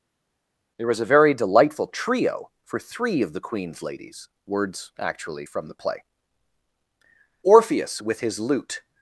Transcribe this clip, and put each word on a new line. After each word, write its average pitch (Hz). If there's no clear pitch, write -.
There 117
was 113
a 113
very 147
delightful 117
trio -
for -
three 214
of 80
the 90
Queen's 90
ladies -
(words 98
actually 80
from 80
the -
play): -
"Orpheus 180
with 107
his 107
lute." 117